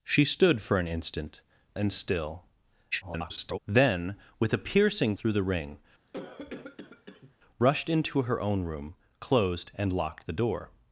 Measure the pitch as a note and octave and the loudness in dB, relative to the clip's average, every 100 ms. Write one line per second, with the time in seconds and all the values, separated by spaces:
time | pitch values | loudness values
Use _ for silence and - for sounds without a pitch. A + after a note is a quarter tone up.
0 | - - C#3+ - F#3 B2 - G2 E2+ E2 | 2 2 2 4 4 4 2 0 0 -4
1 | - - D#2 - _ _ _ - G#2 - | -4 -6 -8 -12 _ _ _ -2 -2 -2
2 | - F2 D#2 D#2+ _ _ _ _ _ - | -2 -2 -2 -8 _ _ _ _ _ -8
3 | F#2 E2 E2 - - - - G#2 C3+ F2+ | -6 -8 -6 -8 -6 -8 2 4 4 2
4 | F2 G2+ - _ A2 A2+ - G3 G#3 - | -4 -8 -18 _ 0 0 2 4 4 2
5 | A#2+ G2+ A2+ G#2 F#2+ F2+ C#2+ D2 _ _ | 0 0 0 0 0 -2 -4 -14 _ _
6 | _ - - - C#4+ C4 C4+ - - - | _ -12 -12 -16 -16 -16 -16 -20 -20 -20
7 | - - - _ _ _ B2 D3+ - D#3+ | -20 -20 -20 _ _ _ 2 2 0 0
8 | D3 C#3 A#2+ A#2+ G2+ G2 E2+ D#2 D2 - | 2 -2 0 -2 0 0 -2 -6 -10 -16
9 | _ _ - C3 F#2+ F2 - - G2+ F2+ | _ _ 2 4 4 0 -6 -2 -2 0
10 | D#2+ - - E2 A#2 F2 - _ _ | -2 -6 -8 -2 -2 -2 -8 _ _